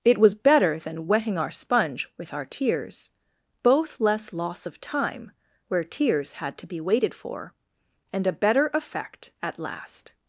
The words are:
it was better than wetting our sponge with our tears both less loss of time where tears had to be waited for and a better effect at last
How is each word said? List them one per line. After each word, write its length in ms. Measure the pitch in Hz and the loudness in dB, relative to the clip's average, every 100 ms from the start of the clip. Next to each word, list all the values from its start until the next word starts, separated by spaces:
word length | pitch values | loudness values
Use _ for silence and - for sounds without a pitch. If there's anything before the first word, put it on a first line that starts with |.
it 140 | 233 240 | 4 6
was 160 | 214 | 6
better 460 | 208 277 302 180 156 | 6 6 6 4 0
than 260 | 156 160 | -6 -8
wetting 320 | 165 214 220 180 | 0 0 0 -2
our 140 | 143 | -4
sponge 560 | - - 247 160 123 - - | -6 0 0 0 -4 -10 -10
with 160 | 165 | -10
our 120 | 147 | -8
tears 640 | 135 - 269 160 - - - _ _ _ _ _ | -8 -2 0 0 -4 -10 -14 _ _ _ _ _
both 380 | 240 277 320 - | 4 4 2 0
less 340 | 214 214 214 | 0 0 -4
loss 320 | 170 175 175 | -6 -6 -6
of 160 | 170 - | -12 -12
time 520 | - 294 196 - - _ _ _ _ | -6 -4 -4 -6 -16 _ _ _ _
where 160 | 180 | -4
tears 500 | 165 - 294 151 139 | -2 -2 2 2 -2
had 220 | - 147 - | -8 -8 -8
to 100 | 165 | -10
be 140 | 170 | -8
waited 340 | 160 233 220 | 0 2 0
for 400 | - - 92 170 _ _ _ _ _ _ | -4 -10 -10 -12 _ _ _ _ _ _
and 160 | 196 185 | -2 -2
a 60 | |
better 380 | 165 208 247 302 | 0 2 2 2
effect 600 | 311 - 165 - - - _ | -2 -4 -8 -8 -16 -20 _
at 160 | 165 - | -8 -6
last 560 | 160 - - - - _ | -10 -10 -10 -12 -12 _